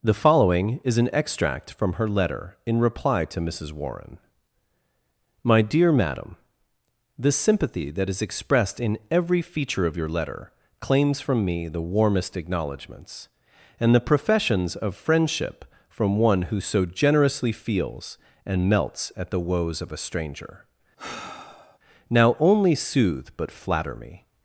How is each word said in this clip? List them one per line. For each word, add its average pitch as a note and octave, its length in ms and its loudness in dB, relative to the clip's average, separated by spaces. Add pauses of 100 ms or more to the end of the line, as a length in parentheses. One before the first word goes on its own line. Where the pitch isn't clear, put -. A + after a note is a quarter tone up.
The A2 120 4
following A2 680 4
is A#2 140 0
an A#2+ 160 2
extract D#2 600 -2
from F#2 200 -2
her A2 140 -2
letter F#2 560 -2
in A#2 160 0
reply A#2 460 0
to - 140 -6
Missus E2 340 -6
Warren: B1+ 420 -10 (1300)
"My A2+ 160 6
dear D#3+ 320 4
Madam, F2+ 460 0 (800)
"The C#3 140 2
sympathy A#2 580 0
that F2+ 180 -2
is F#2+ 140 -6
expressed - 580 -2
in A2 180 -2 (140)
every F3 300 0
feature C3 440 -4
of E2 120 -2
your D#2+ 100 -4
letter, D#2 460 -6 (260)
claims C#3 400 0
from A#2+ 240 0
me E2+ 240 -2
the E2 140 -6
warmest G2 560 0
acknowledgments; D#2 920 -8 (500)
and A#2 160 4
the A#2+ 60 6
professions A#2+ 760 0
of G2+ 220 -6
friendship - 720 -2 (240)
from G2+ 260 0
one G#2+ 280 4
who G2 180 -4
so F#2+ 240 0
generously C#3+ 640 2
feels C#2+ 640 -4 (300)
and F#2 240 0
melts F#2 480 0
at F2+ 120 -8
the F#2 100 -2
woes E2+ 420 -2
of D#2 100 -10
a D2+ 60 -10
stranger, - 680 -10 (1500)
now A#2 260 6
only F#3 380 4
soothe F2 600 0
but D#2+ 140 -4
flatter D#2+ 460 -4
me. A#1+ 320 -18 (160)